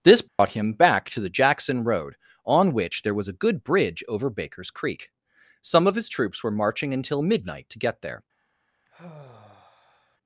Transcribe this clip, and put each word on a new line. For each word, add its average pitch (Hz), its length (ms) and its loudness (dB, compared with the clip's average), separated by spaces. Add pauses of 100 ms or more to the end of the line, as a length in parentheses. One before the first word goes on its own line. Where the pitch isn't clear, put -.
This 220 200 8
brought - 300 0
him 107 200 -2
back 123 380 2
to 117 100 -6
the 95 80 -4
Jackson 131 540 0
road, 90 320 -2 (300)
on 160 280 4
which 95 300 -2
there 107 100 0
was 101 140 -2
a 98 60 -8
good 196 300 -2
bridge 123 440 0
over 117 240 -4
Baker's 92 400 -10
Creek. - 380 -8 (520)
Some 170 240 4
of 196 100 2
his 226 140 -4
troops - 340 -4
were 113 80 -2
marching 107 400 -2
until 135 300 -4
midnight 113 500 -4
to - 100 -14
get 117 220 -2
there. 60 220 -12 (2000)